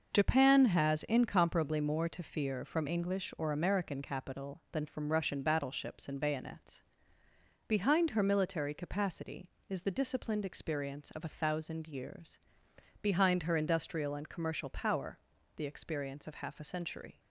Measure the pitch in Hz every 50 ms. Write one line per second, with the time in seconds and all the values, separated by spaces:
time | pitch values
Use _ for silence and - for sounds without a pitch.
0 | _ _ - 208 196 - - 262 269 269 277 277 269 226 175 170 151 156 156 156
1 | - - 220 240 240 - - 202 170 165 - 170 160 139 156 151 151 147 151 160
2 | 165 165 - - 160 - - 160 143 135 135 127 127 - - 160 156 139 175 170
3 | 170 180 185 196 - - - - 160 156 147 147 165 185 202 190 170 - 143 135
4 | 139 - 143 131 - 147 127 139 139 143 139 - _ _ - 156 151 - - 156
5 | 147 147 156 160 156 - 147 139 135 156 156 160 147 127 - - - 123 - -
6 | - - 139 139 151 147 147 127 - - - 156 _ - - - _ _ _ _
7 | _ _ - _ _ _ _ _ _ _ _ _ _ _ 214 202 180 247 294 339
8 | 339 311 220 220 196 196 202 202 190 - - 165 147 147 151 - 175 - - 202
9 | 202 190 - - - - - 165 180 _ _ _ _ _ 190 175 _ 196 180 262
10 | 277 - - 247 - - 214 208 202 185 - - - - 156 143 139 139 139 147
11 | - - - 156 160 160 - - 165 156 156 160 156 - 160 160 156 160 151 131
12 | 127 131 - - 170 - - _ _ _ _ _ _ _ _ - _ - _ -
13 | - 208 180 175 196 185 180 180 151 165 170 156 156 147 165 160 - - - 160
14 | 147 143 143 143 151 - - - 165 160 156 - - 135 - - - 220 185 143
15 | 135 - - - _ _ _ _ _ _ _ - 151 139 - - - - 160 143
16 | 139 135 135 147 - 156 - - - 135 - - 151 - - 180 170 - - -
17 | - - - _ _ _